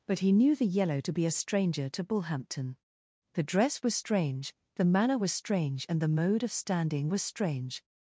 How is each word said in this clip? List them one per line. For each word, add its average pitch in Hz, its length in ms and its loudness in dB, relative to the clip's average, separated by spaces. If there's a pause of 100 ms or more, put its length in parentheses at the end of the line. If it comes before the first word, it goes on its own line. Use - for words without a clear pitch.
But 196 140 0
he 190 120 4
knew 254 240 6
the 262 100 0
yellow 175 360 0
to 160 120 -2
be 165 120 0
a 165 60 0
stranger 165 580 -2
to 185 140 -6
Bullhampton. 151 720 -4 (580)
The 170 100 0
dress 202 400 0
was 233 120 0
strange, 143 580 -2 (220)
the 190 100 2
manner 208 320 4
was 202 140 0
strange, 147 560 -2
and 165 140 0
the 160 60 2
mode 175 360 2
of 233 80 -4
standing 156 580 -2
was 196 120 0
strange. 131 640 -4 (220)